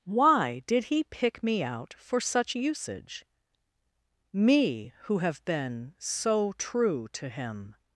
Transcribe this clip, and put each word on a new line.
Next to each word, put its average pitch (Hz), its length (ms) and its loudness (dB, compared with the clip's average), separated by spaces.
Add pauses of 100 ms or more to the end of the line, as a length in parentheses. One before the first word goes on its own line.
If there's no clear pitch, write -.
Why 196 600 4
did 233 200 2
he 302 180 0
pick - 400 -2
me 220 180 0
out 120 320 -4
for - 260 -4
such - 360 0
usage, 247 680 -6 (1080)
me 196 600 4 (100)
who 208 160 0
have 165 260 -2
been 131 540 -4
so 214 540 0
true 180 600 0
to 139 160 -10
him?" 107 460 -8 (200)